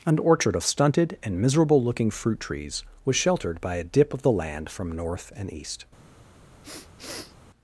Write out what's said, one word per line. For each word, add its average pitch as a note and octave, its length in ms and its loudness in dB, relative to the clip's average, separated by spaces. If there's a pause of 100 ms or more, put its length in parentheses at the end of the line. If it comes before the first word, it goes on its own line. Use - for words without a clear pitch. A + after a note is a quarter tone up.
An D#3 140 4
orchard D#3 380 4
of F2 100 -2
stunted D3+ 560 2
and F2+ 180 -4
miserable C#3+ 440 4
looking A#2+ 260 0
fruit A2 300 -2
trees D2 440 -8 (220)
was C3 100 2
sheltered A#2+ 460 0
by F2+ 140 -4
a E2+ 80 -4
dip C3+ 320 2
of C3 80 -12
the C3+ 80 6
land D#2 380 -2
from F2 220 -8
north E2+ 440 -6
and G2 180 -8
east. - 320 -12 (1800)